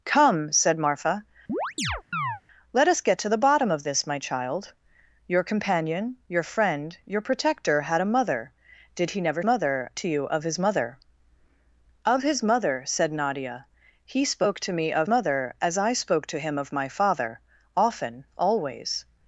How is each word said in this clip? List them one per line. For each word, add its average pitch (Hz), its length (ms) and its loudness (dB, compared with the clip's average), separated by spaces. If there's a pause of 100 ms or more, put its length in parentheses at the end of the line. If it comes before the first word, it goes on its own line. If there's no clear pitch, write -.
"Come," 190 480 4
said 160 280 4
Marfa; 156 440 0 (1500)
"let 269 160 6
us 359 140 2
get 185 160 2
to - 100 -4
the 220 160 2
bottom 277 260 4
of 147 140 -2
this, 143 220 -2
my 143 120 -4
child. 135 540 -4 (560)
Your 180 160 2
companion, 196 720 -2 (120)
your 170 140 0
friend, 160 640 -2
your 202 160 -4
protector 233 600 0
had 165 180 0
a 185 60 0
mother. 196 460 0 (440)
Did 180 140 0
he 202 100 -4
never 165 220 -2
mother 147 540 0
to - 120 -6
you 143 180 0
of 156 180 -2
his 165 160 -4
mother?" 170 400 0 (1040)
"Of 254 160 4
his 277 220 0
mother?" 196 420 2
said 160 260 0
Nadia. 135 540 -6 (400)
"He 269 180 -2
spoke - 360 0
to 190 140 -4
me 160 200 -2
of 156 160 0
mother 147 540 0
as 170 160 0
I 208 160 0
spoke 170 360 0
to 156 120 -6
him 147 180 -4
of 143 140 -6
my 139 160 -4
father 135 540 -2 (340)
often, 139 480 0 (140)
always. 170 680 -2 (240)